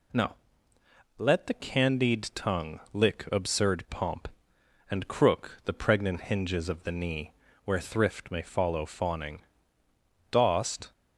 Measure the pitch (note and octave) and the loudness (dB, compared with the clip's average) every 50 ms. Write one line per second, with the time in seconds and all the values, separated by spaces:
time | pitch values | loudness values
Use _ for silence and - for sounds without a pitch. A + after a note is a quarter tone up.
0 | _ _ - B2 G2+ - - _ _ _ _ _ _ _ _ _ _ _ _ - | _ _ -2 -2 -2 -2 -4 _ _ _ _ _ _ _ _ _ _ _ _ -20
1 | - _ _ - G#2+ B2+ D#3+ F3+ - - B3 - - - - C3+ C3 C3+ C3 B2+ | -20 _ _ -2 4 4 4 4 2 -6 -6 -6 -6 -2 2 2 4 4 4 4
2 | B2+ A#2+ A#2 A2 G#2+ - _ - - A2 F#2+ F2 D#2 D#2+ D#2+ - - - - G2+ | 4 2 2 0 -2 -10 _ -4 -2 0 0 0 -2 -6 -10 -14 -16 -10 2 4
3 | A2 G#2 - - - - G#2 G2+ F2+ - - - G#2+ G2 F#2 E2+ - _ - - | 4 4 4 0 -8 -4 -2 -2 -2 -2 0 2 2 2 2 -2 -4 _ -6 -4
4 | F#2 F2 D#2+ - _ - - _ _ _ _ _ _ _ _ _ _ - G#2 F#2+ | -4 -4 -4 -6 _ -14 -16 _ _ _ _ _ _ _ _ _ _ -6 -6 -6
5 | F2 - - - D3 A#2+ E2+ - - - - - _ G2+ F#2+ - - - G#2+ G2 | -6 -8 0 4 4 4 4 2 -4 -20 -20 -8 _ -6 -6 -2 2 2 2 4
6 | G2+ F#2+ F2+ E2+ - - G#2+ G2 F#2 F2 F#2 F2 D#2+ F2 F2 E2+ _ E2+ F2 F2 | 2 -2 -2 -4 -4 -4 -2 -2 -2 -2 -2 -2 -2 -4 -6 -6 _ -6 -4 -4
7 | F2 E2+ D#2+ D2+ D2+ - _ _ _ _ _ _ _ - G2 F2 - - - A2+ | -4 -4 -4 -6 -8 -12 _ _ _ _ _ _ _ -2 -2 -2 -2 -4 0 2
8 | A2 F#2 - - - - F#2 E2+ - - - G2+ F#2 E2+ E2 D#2+ D#2 - - - | 2 2 0 -6 -12 -8 -8 -8 -8 -4 -2 0 0 0 0 -2 -4 -6 -6 -4
9 | - F2 E2+ E2 D2+ D2 D2+ - _ _ _ _ _ _ _ _ _ _ _ _ | -2 -2 -2 -4 -6 -10 -10 -14 _ _ _ _ _ _ _ _ _ _ _ _
10 | _ _ _ _ _ _ - A#2+ B2 G#2 E2+ F2+ A2 - - - - - _ _ | _ _ _ _ _ _ 4 4 6 6 4 2 0 -2 -8 -10 -12 -18 _ _
11 | _ _ _ | _ _ _